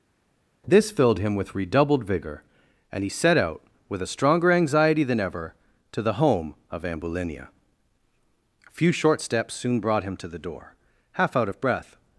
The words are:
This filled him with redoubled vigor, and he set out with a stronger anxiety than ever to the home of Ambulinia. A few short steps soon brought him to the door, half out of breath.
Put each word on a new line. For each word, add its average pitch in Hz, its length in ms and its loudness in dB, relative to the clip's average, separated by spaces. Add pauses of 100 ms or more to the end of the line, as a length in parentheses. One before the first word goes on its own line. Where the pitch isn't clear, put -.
(680)
This 208 240 4
filled 117 280 2
him 104 160 0
with 98 200 -4
redoubled 127 500 2
vigor, 82 380 -6 (480)
and 98 120 -6
he 98 60 -4
set 170 300 2
out 82 240 -2 (280)
with 95 120 -6
a 90 60 -6
stronger 165 440 2
anxiety 156 520 2
than 120 160 0
ever 87 340 -6 (380)
to 120 100 -6
the 107 120 0
home 95 420 2 (140)
of 85 160 -8
Ambulinia. 82 640 -6 (1160)
A - 40 -20
few 170 200 2
short 156 300 2
steps - 340 -4
soon 123 260 -2
brought 107 240 0
him 95 140 -6
to 92 100 -12
the 82 120 -10
door, 73 360 -12 (380)
half 185 220 -2
out 113 140 2
of 98 120 -8
breath. 113 360 -2 (220)